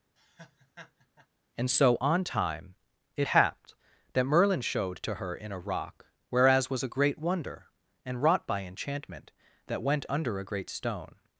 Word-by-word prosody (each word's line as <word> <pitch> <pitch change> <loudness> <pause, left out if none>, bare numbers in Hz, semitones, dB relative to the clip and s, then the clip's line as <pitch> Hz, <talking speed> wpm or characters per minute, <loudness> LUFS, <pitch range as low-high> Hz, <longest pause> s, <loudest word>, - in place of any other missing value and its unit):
And 125 +2 -1
so 125 -2 +6
on 160 +7 +2
time 95 - -3 0.4
it - - 0
happed - - +3 0.4
that 130 -1 +2
Merlin 175 +4 +4
showed 95 -5 -2
to - - -3
her 90 -1 -6
in 105 0 -10
a 95 - -6
rock 95 +1 -6 0.3
whereas 130 +1 +5
was 130 -1 -1
a 130 - -2
great 140 +3 +1
wonder, 170 0 -4 0.4
and 125 +1 -6
wrought 165 +3 +4
by 100 -1 -2
enchantment, 140 +11 -8 0.3
that - - -4
went 145 0 0
under 135 -9 -2
a 100 - -6
great 95 -1 -6
stone. - - -6
130 Hz, 155 wpm, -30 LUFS, 100-145 Hz, 0.4 s, so